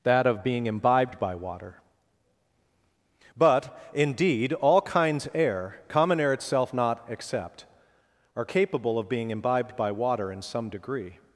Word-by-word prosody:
that 125 +1 +5
of 115 -3 0
being 120 -2 -1
imbibed 125 +4 +2
by 95 -3 -3
water. 90 0 -12 1.6
But, - - +3
indeed, 145 -2 +1
all 165 +6 +5
kinds 155 -5 +1
air, 95 - -1
common 160 +2 +3
air 140 -2 +3
itself 130 -1 -1
not 115 -1 -1
except, 115 - -8 0.7
are 120 - -4
capable 145 - 0
of 110 -4 -4
being 115 -2 -3
imbibed 125 +3 -1
by 105 - -1
water 110 -2 -2
in 95 0 -12
some 115 +3 -6
degree. 105 -3 -9
125 Hz, 135 wpm, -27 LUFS, 110-135 Hz, 1.6 s, that